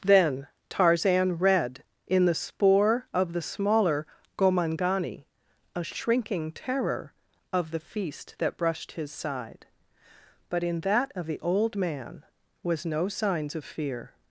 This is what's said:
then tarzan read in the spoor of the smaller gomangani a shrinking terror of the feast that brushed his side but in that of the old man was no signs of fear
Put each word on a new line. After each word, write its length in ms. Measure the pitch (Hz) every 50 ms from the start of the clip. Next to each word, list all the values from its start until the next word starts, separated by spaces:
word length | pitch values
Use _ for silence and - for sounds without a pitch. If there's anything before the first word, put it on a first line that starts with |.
| -
then 440 | 190 202 190 175 156 131 135 139 - _ _ _ _
tarzan 680 | - - 185 170 170 170 - 196 180 185 185 185 175
read 460 | 165 180 190 190 175 131 123 127 - - _ _ _ _
in 180 | - 185 185 180
the 80 | 175 160
spoor 720 | - - - _ _ 202 190 190 196 208 214 226 254 - _ -
of 200 | 180 190 170 170
the 80 | 175
smaller 640 | 165 - - - 196 202 214 226 208 175 147 147 151 - - _ _ _ _
gomangani 880 | - 190 190 185 180 170 160 165 160 185 180 190 196 175 120 - - - _ _ _ _ _ _ _ _ _ _
a 80 | 175 170
shrinking 680 | - - - - 240 233 254 220 - 208 170 156 160
terror 640 | 156 - - - 262 277 226 165 123 - - 143 _ _ _ _ _ _ _ _ -
of 180 | 180 165 160
the 80 | 160 160
feast 560 | - - - 214 196 156 - - - - - -
that 180 | 170 151 -
brushed 360 | - 175 165 160 - - - -
his 180 | 170 151 143
side 540 | - - - 151 139 131 117 113 135 - - _ _ _ _ _ _ _ _ - - - - - _ _ _ _
but 140 | - 175 175
in 180 | 175 170 165
that 300 | 156 190 202 233 262 - -
of 120 | 185 160
the 120 | 160 156 -
old 360 | - 175 180 202 220 226 220
man 480 | 202 190 170 151 139 117 - - 139 - _ _ _ _ _ _ _ -
was 220 | 170 170 151 -
no 220 | 165 156 151 175
signs 480 | 202 - - 220 202 180 160 151 147 -
of 80 | 160 143
fear 480 | - - - 151 143 127 120 123 123 _ _ _ _